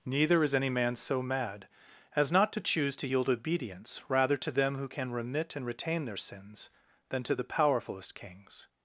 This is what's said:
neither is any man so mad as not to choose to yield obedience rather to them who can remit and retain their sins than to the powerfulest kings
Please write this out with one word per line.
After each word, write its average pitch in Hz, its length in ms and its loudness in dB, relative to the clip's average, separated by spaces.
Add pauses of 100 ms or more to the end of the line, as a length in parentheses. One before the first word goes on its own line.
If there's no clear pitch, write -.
neither 151 380 4
is 139 120 2
any 135 140 2
man 123 260 2
so 131 260 0
mad 123 460 -4 (480)
as 147 160 4
not 196 220 4
to 208 80 -4
choose 143 360 2
to 139 100 -4
yield 131 240 2
obedience 117 800 -2
rather 131 280 4
to 139 140 -2
them 135 260 0
who 135 120 -6
can 127 240 -4
remit 123 440 -4
and 131 100 -6
retain 160 400 -4
their 104 120 -4
sins 101 540 -6 (380)
than 131 140 -2
to 139 120 0
the 120 100 -2
powerfulest 123 680 0
kings - 540 -14 (160)